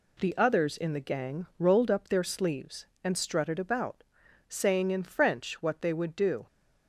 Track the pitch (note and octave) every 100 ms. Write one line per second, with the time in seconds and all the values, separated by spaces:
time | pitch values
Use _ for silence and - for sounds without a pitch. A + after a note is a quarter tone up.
0 | _ - F#3+ - A#3+ G#3+ D3+ - E3 D3
1 | C3+ C#3 C3 D3+ F3+ _ F3 G3+ A#3+ G3
2 | _ F#3+ F3 - F3+ C#3 - - - _
3 | F#3 F#3 - E3 D3+ D#3+ F#3 B3 D3 -
4 | _ _ _ _ _ - G#3 F#3 F#3+ F#3+
5 | F3+ - C#4 A#2+ - - D#3+ D3+ F3 D#3+
6 | E3+ D#3+ G3 A#2+ - _ _ _